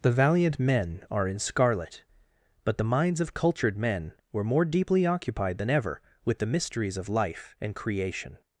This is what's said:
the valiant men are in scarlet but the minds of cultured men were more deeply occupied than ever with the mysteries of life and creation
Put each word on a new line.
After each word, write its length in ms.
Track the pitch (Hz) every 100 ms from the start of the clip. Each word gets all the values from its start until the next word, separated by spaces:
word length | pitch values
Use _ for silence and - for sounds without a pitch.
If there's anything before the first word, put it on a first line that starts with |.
the 100 | 127
valiant 480 | 120 135 175 170 147
men 460 | 131 127 87 85 -
are 160 | 107 95
in 100 | 101
scarlet 640 | - - 123 101 82 - _ _ _ _ _ _
but 140 | - 113
the 60 |
minds 380 | 110 127 175 165
of 120 | 165
cultured 440 | - 170 - - 98
men 360 | 117 95 78 - _
were 120 | 110
more 220 | 107 139
deeply 400 | 170 175 185 190
occupied 520 | 175 175 - 110 95 90
than 120 | 107
ever 320 | 147 101 - _ _
with 140 | - 113
the 60 |
mysteries 520 | 107 170 - 117 101 95
of 120 | 92
life 460 | 110 95 - - -
and 160 | 107
creation 600 | 98 - 101 92 - - - _ _